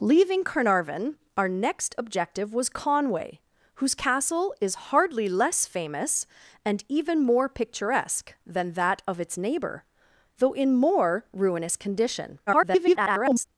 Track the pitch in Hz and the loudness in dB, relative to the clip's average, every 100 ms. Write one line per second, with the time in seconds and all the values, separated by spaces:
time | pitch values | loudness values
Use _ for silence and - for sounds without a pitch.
0 | 208 320 370 381 359 311 233 185 156 143 | 6 6 6 2 -2 0 2 2 0 -6
1 | 247 302 _ - 190 185 247 - - - | -6 -8 _ -4 -2 0 -2 -2 -6 -6
2 | 233 185 170 - 208 226 254 - 294 294 | -6 -4 -4 -6 -4 -4 -4 -4 0 0
3 | 285 170 - - _ _ _ - 269 - | 0 -2 -6 -16 _ _ _ -4 -4 -2
4 | 269 262 - 330 381 - 196 - - 285 | 0 0 0 -2 -4 -2 -4 -4 2 2
5 | 359 240 208 185 277 - - 180 160 147 | 2 0 -2 0 0 0 -4 -4 -6 -6
6 | 262 - - - - _ 214 202 - 294 | -2 -4 -6 -16 -20 _ -4 -4 -2 -4
7 | 311 311 254 240 262 - 240 - 202 247 | 0 0 4 2 2 -4 -8 -4 -2 -2
8 | - - - - - 180 180 170 180 196 | -2 -6 -8 -20 -8 -4 -4 0 0 0
9 | - 175 170 - 196 311 185 - _ _ | -4 -6 -6 -4 -4 -4 -6 -10 _ _
10 | _ _ _ _ 262 - 269 254 294 381 | _ _ _ _ 0 2 2 4 4 4
11 | 180 185 _ 190 190 170 165 - 202 196 | 2 0 _ -2 0 0 -4 -4 -4 -2
12 | 233 - - 147 - 202 190 370 339 359 | -2 -2 -10 -8 2 2 4 2 4 2
13 | 202 196 262 240 - | 2 0 2 0 0